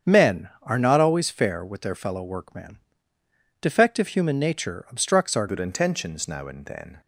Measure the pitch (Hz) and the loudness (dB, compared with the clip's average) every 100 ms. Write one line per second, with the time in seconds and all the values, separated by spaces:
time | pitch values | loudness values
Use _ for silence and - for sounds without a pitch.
0 | - 202 143 90 87 _ - 123 123 147 | 6 6 6 2 -10 _ -4 2 4 6
1 | 160 170 165 - 107 87 92 101 101 90 | 6 2 -2 0 0 0 -8 -8 -6 -6
2 | 101 92 92 92 - - 92 104 _ _ | -6 -6 -6 -10 -10 -16 -16 -20 _ _
3 | _ _ _ _ _ _ 160 - 233 - | _ _ _ _ _ _ 0 4 4 4
4 | 202 - 165 139 151 160 - 87 - 123 | -2 0 0 0 -2 -2 -8 -10 -14 -8
5 | - - - 120 101 95 90 - 175 165 | 2 2 2 -2 -2 -4 -4 -2 -2 -2
6 | 85 78 - 71 69 69 - - 76 76 | -8 -8 -8 -8 -10 -12 -12 -14 -14 -18